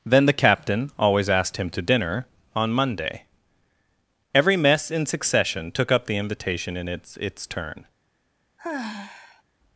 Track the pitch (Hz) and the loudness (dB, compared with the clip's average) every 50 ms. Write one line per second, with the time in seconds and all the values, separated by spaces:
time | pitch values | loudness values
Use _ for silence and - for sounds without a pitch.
0 | _ 117 123 135 139 143 143 - - 113 101 - - - 101 110 135 143 _ - | _ 6 6 6 6 6 4 6 6 6 6 4 2 -2 -2 -2 -2 -6 _ 2
1 | 107 104 98 101 98 101 95 92 90 - - - 95 85 - 101 87 87 127 120 | 2 4 4 4 2 2 2 0 0 -2 -4 -6 -6 -4 -4 -6 0 0 0 2
2 | 85 82 90 120 127 _ _ _ _ _ _ 110 113 113 117 127 135 131 110 82 | 2 -2 -4 -6 -6 _ _ _ _ _ _ -2 -2 0 0 0 -2 -2 -4 -6
3 | 78 - - - - _ _ _ _ _ _ _ _ _ _ _ _ _ _ _ | -6 -8 -8 -12 -18 _ _ _ _ _ _ _ _ _ _ _ _ _ _ _
4 | _ _ _ _ _ _ - 139 151 185 196 180 151 139 147 151 - - 160 160 | _ _ _ _ _ _ 2 2 4 4 2 4 4 4 2 2 -2 -6 -4 -4
5 | 156 - - 151 - - - 113 98 - - - 82 82 - - 127 - 131 120 | -2 -4 -4 -4 -4 0 0 0 0 0 -4 -6 -8 -6 -4 -4 0 2 0 0
6 | - - 107 101 104 104 104 - - 98 90 85 - - 87 90 87 90 87 85 | 0 -2 -4 -4 -2 -4 -6 -6 -4 -6 -4 -4 -6 -6 -6 -6 -6 -6 -8 -8
7 | _ - - - - 98 _ - - _ - 92 80 78 - - - _ _ _ | _ -18 -12 -8 -8 -8 _ -10 -16 _ -10 -10 -8 -10 -12 -14 -18 _ _ _
8 | _ _ _ _ _ _ _ _ _ _ _ _ - 339 311 269 226 214 214 202 | _ _ _ _ _ _ _ _ _ _ _ _ -12 -10 -8 -8 -8 -10 -10 -12
9 | 202 202 - - - - _ _ _ _ _ _ _ _ _ | -14 -16 -20 -20 -20 -20 _ _ _ _ _ _ _ _ _